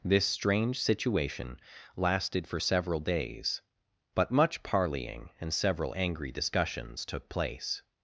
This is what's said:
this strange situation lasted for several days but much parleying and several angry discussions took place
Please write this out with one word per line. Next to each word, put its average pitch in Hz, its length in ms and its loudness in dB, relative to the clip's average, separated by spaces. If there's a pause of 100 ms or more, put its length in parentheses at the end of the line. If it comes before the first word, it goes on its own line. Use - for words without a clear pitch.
this 95 220 6
strange 110 560 0
situation 73 800 0 (380)
lasted 92 500 2
for 82 140 -4
several 85 420 0
days 69 600 -2 (500)
but 92 180 2
much 147 300 4
parleying 64 720 -2 (100)
and 82 100 -2
several 80 440 0
angry 78 380 -2
discussions 58 720 -2
took - 240 -8
place - 540 -4 (200)